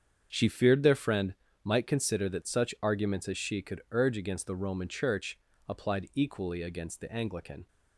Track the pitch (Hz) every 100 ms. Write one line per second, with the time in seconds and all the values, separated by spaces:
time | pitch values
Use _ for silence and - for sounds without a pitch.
0 | _ _ _ - 110 - 127 135 147 139
1 | - 107 95 - _ _ 101 117 - 143
2 | - 107 98 90 - 123 120 - 107 104
3 | 104 95 101 95 - 104 - 92 - 117
4 | 131 107 95 90 - 92 98 92 87 -
5 | 139 98 - - _ _ - 104 - 98
6 | 90 - 143 - 92 87 85 85 82 -
7 | - 117 113 85 - 76 87 _ _